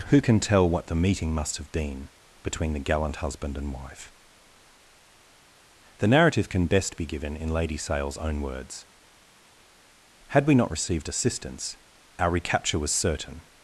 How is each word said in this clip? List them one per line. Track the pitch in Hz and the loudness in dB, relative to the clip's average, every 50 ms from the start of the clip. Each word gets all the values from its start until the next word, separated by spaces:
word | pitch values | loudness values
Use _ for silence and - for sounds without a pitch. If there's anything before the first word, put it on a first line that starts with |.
| - - | 2 4
Who | 143 143 | 4 4
can | 135 - 113 104 | 6 6 4 4
tell | - - 107 98 92 87 | 4 4 4 4 4 4
what | 85 85 - - | 2 -2 -2 -2
the | 85 | 0
meeting | 82 87 98 95 - 82 80 80 | 2 2 2 2 0 -2 -2 -2
must | 78 76 - - - | -2 -4 -4 -8 -10
have | 78 - | -12 -6
been | - 82 78 71 69 67 69 - _ _ _ _ _ - | -6 -4 -4 -4 -8 -10 -14 -16 _ _ _ _ _ -10
between | - - - - 82 80 | -8 -8 -4 -2 -2 -2
the | 78 71 | -2 -4
gallant | 69 - 78 76 78 76 76 | -2 0 0 0 0 -2 -4
husband | - - 76 - - - 73 67 69 | -4 -6 -6 -6 -6 -8 -8 -6 -6
and | 69 71 | -6 -6
wife? | 67 67 65 65 - - - - - _ _ _ _ _ _ _ _ _ _ _ _ _ _ _ _ _ _ _ _ _ _ _ _ _ _ _ _ _ _ _ _ _ _ - _ - | -8 -8 -12 -14 -16 -18 -20 -20 -20 _ _ _ _ _ _ _ _ _ _ _ _ _ _ _ _ _ _ _ _ _ _ _ _ _ _ _ _ _ _ _ _ _ _ -20 _ 0
The | 101 104 | 4 6
narrative | 127 151 175 160 - 120 98 - | 6 8 6 6 4 2 -2 0
can | - 92 87 | 0 0 2
best | 80 98 98 - - - | 4 4 2 2 0 -6
be | - 85 | -6 -6
given | 73 78 71 76 73 76 | -6 -6 -6 -6 -6 -6
in | 78 80 80 | -6 -4 -2
Lady | 80 80 82 80 78 | 0 0 0 -2 -4
Sale's | 73 - - 80 71 71 71 71 - | -6 -4 -4 -2 -2 -2 -4 -6 -6
own | 78 80 76 73 | -6 -4 -4 -4
words: | 71 67 65 65 65 - - - - _ _ _ _ _ _ _ _ _ _ _ _ _ _ _ _ _ _ _ _ _ _ _ _ _ _ _ - - | -4 -6 -6 -8 -12 -12 -16 -18 -18 _ _ _ _ _ _ _ _ _ _ _ _ _ _ _ _ _ _ _ _ _ _ _ _ _ _ _ -18 2
"Had | - 143 143 156 | 2 4 6 6
we | 147 | 6
not | 123 110 - | 6 6 2
received | 82 - - - 90 80 - - | -2 -6 -2 -2 -2 -2 -2 -6
assistance, | - - - 120 - - - 67 65 - - - - - _ _ _ _ _ _ _ - | -8 -2 -2 -2 -2 -2 -10 -12 -12 -10 -12 -12 -12 -14 _ _ _ _ _ _ _ 0
our | 90 87 | 0 2
recapture | 87 87 - - - - - - - 82 | 2 0 0 0 -2 -2 -2 -2 -2 -2
was | 76 73 | -2 -2
certain.... | - - - 92 78 - - - - 82 - _ _ _ | -2 0 0 -2 -2 -2 -6 -12 -14 -18 -18 _ _ _